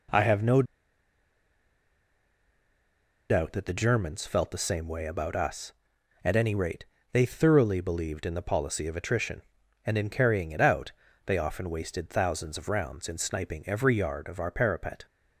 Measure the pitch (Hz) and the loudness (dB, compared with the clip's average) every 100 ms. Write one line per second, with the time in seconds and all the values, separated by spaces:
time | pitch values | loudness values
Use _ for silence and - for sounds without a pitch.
0 | - 101 104 104 113 131 127 _ _ _ | 2 2 4 4 6 4 2 _ _ _
1 | _ _ _ _ _ _ _ _ _ _ | _ _ _ _ _ _ _ _ _ _
2 | _ _ _ _ _ _ _ _ _ _ | _ _ _ _ _ _ _ _ _ _
3 | _ _ _ 101 80 101 - 92 113 120 | _ _ _ 0 2 -4 -4 0 2 2
4 | 85 78 - 95 82 - - 85 82 80 | 0 -8 -2 0 0 -4 -4 -4 -4 -6
5 | 78 80 80 87 78 - - _ _ _ | -4 -4 -4 -2 -2 -4 -16 _ _ _
6 | _ _ 90 104 113 101 85 - - _ | _ _ 0 2 2 0 -2 -4 -14 _
7 | _ 123 127 - 160 151 110 92 87 85 | _ 2 2 4 6 6 6 0 -2 -2
8 | 82 76 90 85 - 90 71 - 80 82 | -4 -4 -4 -4 0 -2 0 -4 -4 -6
9 | - 117 - 82 _ _ _ _ - 110 | -2 -2 -2 -8 _ _ _ _ -2 -2
10 | 104 - 123 104 80 80 143 76 - _ | -2 2 2 2 -2 2 2 2 -4 _
11 | _ _ - 92 76 - 92 80 82 - | _ _ -2 0 0 -4 -6 -6 -6 -8
12 | 82 107 92 78 82 78 78 104 73 65 | -4 0 0 -2 -6 -8 -2 -2 -2 -8
13 | - 82 - 98 90 78 80 104 131 110 | -10 -6 -6 -4 -6 -8 -6 2 2 2
14 | 85 71 - 90 87 - 117 82 - - | -2 -4 -10 -6 -6 0 0 0 -6 -10
15 | - _ _ _ | -18 _ _ _